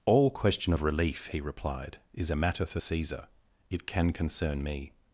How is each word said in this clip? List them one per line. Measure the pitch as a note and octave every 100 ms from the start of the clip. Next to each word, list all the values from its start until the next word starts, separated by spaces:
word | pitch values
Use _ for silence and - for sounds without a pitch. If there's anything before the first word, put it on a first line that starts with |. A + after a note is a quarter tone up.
"All | - B2 C#3
question | C3 G#2 - -
of | D#2+
relief," | D2+ D2+ E2+ - -
he | D#2
replied, | C#2+ - D2+ C2+ C2 - _
"is | - D#2+
a |
matter | D2+ E2+ -
for | - E2+
Caesar; | - E2 D2+ C2 - _ _ _ _
it | F2+ -
can | F#2 E2+
concern | - D#2+ - D#2+ C#2+
me." | C#2+ C#2+ C#2 _ _